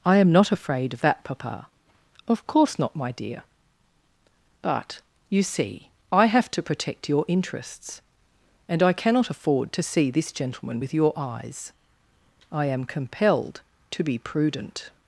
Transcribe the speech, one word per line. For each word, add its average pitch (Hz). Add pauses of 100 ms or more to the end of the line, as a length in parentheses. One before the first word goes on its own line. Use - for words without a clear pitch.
"I 185
am 190
not 185
afraid 131
of -
that, -
papa." - (640)
"Of 233
course -
not, -
my 123
dear. 113 (1200)
But, - (280)
you 196
see, - (220)
I 208
have 226
to -
protect -
your 147
interests; - (680)
and 170
I 180
cannot 226
afford 139
to 175
see 147
this 156
gentleman 123
with 131
your 156
eyes. 120 (760)
I 147
am 131
compelled 156 (300)
to -
be 139
prudent." - (180)